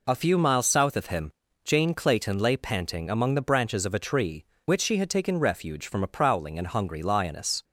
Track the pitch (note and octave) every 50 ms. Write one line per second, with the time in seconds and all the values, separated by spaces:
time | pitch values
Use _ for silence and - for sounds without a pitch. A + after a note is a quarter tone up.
0 | _ - B2+ - - E3 F#3 F3 E3 C#3+ C3 B2 B2 - - D3 C#3+ C#3+ - G#2
1 | - - F#2 E2 D#2 D#2 _ _ _ _ _ _ _ - D3+ D3+ D#3+ E3+ D#3+ -
2 | - D3+ B2 G#2+ - - G2 G2 G#2 A#2+ C3+ C3 - - A2+ F#2 F2 - - E2+
3 | E2 E2 G#2+ A2+ A#2+ C3 C#3 C#3+ C3 - C#3 C3 A#2+ A2 - G2+ F#2 G2 G2 G#2
4 | - - - C3+ G#2+ E2 D#2 D2+ _ _ _ _ _ - F3+ F#3+ - - A3+ F#3+
5 | G3 F3+ - G3 F#3 - F#3 E3+ D3+ A2+ F2 - - E2 D#2 D2 - - - G2+
6 | F#2+ - - - D3+ C3+ A#2 F2 D2+ D2 D#2 E2 F2+ F2 - A2+ G2 E2+ D#2+ D#2
7 | D#2+ F#2+ G#2 G#2 F#2 E2 D2+ - - - - - _ _